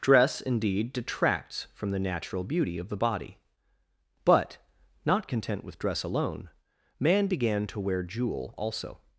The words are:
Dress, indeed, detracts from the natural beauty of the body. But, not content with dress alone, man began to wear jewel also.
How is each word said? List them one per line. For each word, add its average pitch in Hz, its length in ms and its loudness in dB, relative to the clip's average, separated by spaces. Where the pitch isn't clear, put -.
Dress, 135 400 6
indeed, 113 520 0
detracts - 800 -2
from 101 180 -4
the 98 80 -2
natural 92 440 -4
beauty 107 360 -2
of 95 100 -8
the 104 80 -4
body. 110 400 -4
But, 147 320 6
not 190 220 2
content 110 360 -2
with 87 140 -12
dress 92 260 -2
alone, 90 460 -4
man 190 280 4
began 110 400 0
to 110 140 -6
wear 92 200 0
jewel 92 540 -4
also. - 440 -6